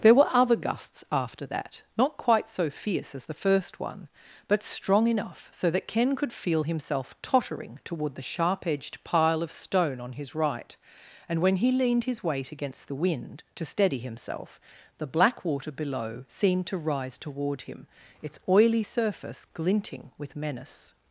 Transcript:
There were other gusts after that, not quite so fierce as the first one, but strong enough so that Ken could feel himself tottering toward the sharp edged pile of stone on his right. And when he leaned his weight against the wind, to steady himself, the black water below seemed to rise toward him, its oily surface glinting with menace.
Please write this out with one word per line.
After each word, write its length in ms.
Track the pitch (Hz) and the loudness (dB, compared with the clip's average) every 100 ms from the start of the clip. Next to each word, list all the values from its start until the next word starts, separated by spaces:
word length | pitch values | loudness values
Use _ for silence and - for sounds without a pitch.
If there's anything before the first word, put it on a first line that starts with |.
There 140 | 220 | 10
were 140 | 240 - | 8 6
other 220 | 240 247 | 4 4
gusts 480 | 226 - - - - - | 2 0 -6 -10 -18 -4
after 340 | 143 123 - 139 | -2 -2 -8 -6
that, 360 | 104 - - _ | -6 -6 -16 _
not 220 | - 277 - | 0 0 0
quite 320 | - 220 - | 2 2 2
so 220 | - 160 | -2 -2
fierce 420 | - - 175 - | -2 -4 -4 -4
as 120 | - | -12
the 100 | - | -10
first 440 | - 196 196 - - | -2 2 2 0 -8
one, 300 | - - - _ - - - | -8 -8 -16 _ -20 -20 -2
but 160 | 208 | 0
strong 420 | - - - 202 | 0 -6 2 4
enough 420 | 233 226 - - - | 4 0 -4 -12 -18
so 180 | - 175 | -2 0
that 180 | 175 - | 0 -2
Ken 280 | 220 254 | 0 0
could 180 | 269 240 | 0 -4
feel 300 | - 185 160 | -4 0 0
himself 520 | 151 165 - 139 127 - | 0 -2 -2 -4 -4 -14
tottering 580 | - 254 - 147 - 127 | 2 2 2 -8 -10 -12
toward 320 | - 165 151 135 | -8 -4 -4 -4
the 60 | |
sharp 440 | - - 170 190 175 | -8 0 0 0 -2
edged 380 | 147 - - | -4 -4 -14
pile 380 | - 170 160 160 | 0 4 4 2
of 100 | 160 | -4
stone 480 | - - 190 165 127 | -8 0 2 2 -2
on 140 | 123 | -8
his 200 | 120 143 | -8 -8
right. 400 | 151 156 120 - - _ - - - - | 0 0 0 -10 -20 _ -20 -20 -20 -4
And 140 | 165 | 2
when 160 | 185 185 | 4 4
he 120 | 247 | 2
leaned 340 | 254 247 240 | 2 2 2
his 200 | 240 233 | 0 -2
weight 260 | 170 139 131 | -2 -2 -4
against 380 | 143 143 - - | -6 -6 -6 -8
the 80 | 139 | 0
wind, 480 | 180 135 - - _ - | 0 0 -6 -14 _ -8
to 80 | |
steady 340 | 160 - 196 131 | -6 2 2 2
himself, 640 | 123 113 - 58 - - - - - _ | -6 -8 -8 -8 -10 -16 -20 -20 -20 _
the 80 | 139 | -4
black 360 | 160 208 - | 4 4 4
water 280 | 175 139 156 | -2 -2 -4
below 520 | 135 147 131 113 117 131 | -6 -6 -4 -6 -8 -12
seemed 360 | - 190 180 180 | 2 2 2 -2
to 100 | 180 | -4
rise 400 | 156 139 131 - | -2 -2 -4 -8
toward 460 | 151 139 143 139 | -8 -4 -4 -4
him, 260 | - - - _ - _ | -8 -14 -16 _ -20 _
its 160 | - - - | -12 -8 4
oily 380 | 190 226 226 | 6 6 4
surface 640 | 208 - 226 - 113 - | 0 0 -2 -2 -10 -12
glinting 680 | - - 165 208 - 160 - - | -12 -4 0 0 0 -10 -14 -10
with 160 | 143 | -10
menace. 580 | 147 151 139 143 - - _ _ | -6 -6 -6 -10 -14 -16 _ _